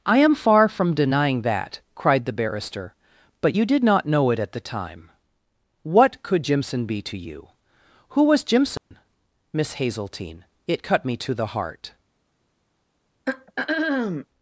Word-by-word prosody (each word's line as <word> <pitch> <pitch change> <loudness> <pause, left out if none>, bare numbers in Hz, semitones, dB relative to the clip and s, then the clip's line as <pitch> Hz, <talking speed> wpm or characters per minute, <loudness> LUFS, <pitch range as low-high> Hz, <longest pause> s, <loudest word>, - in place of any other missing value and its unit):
'I - - +5
am 300 +2 +7
far 220 -4 +6
from 185 -6 -1
denying 140 -3 +1
that,' 115 -5 -3
cried 135 -4 +2
the - - -4
barrister, 105 -4 -6 0.4
'but - - +1
you 215 +4 +2
did 275 +2 +2
not 200 -8 +4
know 145 -4 +3
it 115 - -1
at 105 - -5
the 120 - -8
time. 85 -7 -10 0.7
What 225 +12 +4
could 180 -6 -1
Jimson 140 -4 -1
be 110 -2 -5
to 100 - -8
you? 85 -4 -14 0.6
Who 290 +2 +4
was 300 -2 +4
Jimson? 255 +5 0 0.5
Miss 155 -1 -2
Hazeltine, 100 - -7 0.2
it - - -3
cut - - 0
me 125 -2 -3
to 130 - -4
the 115 -3 -4
heart. - - -8
135 Hz, 145 wpm, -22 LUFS, -, 0.7 s, am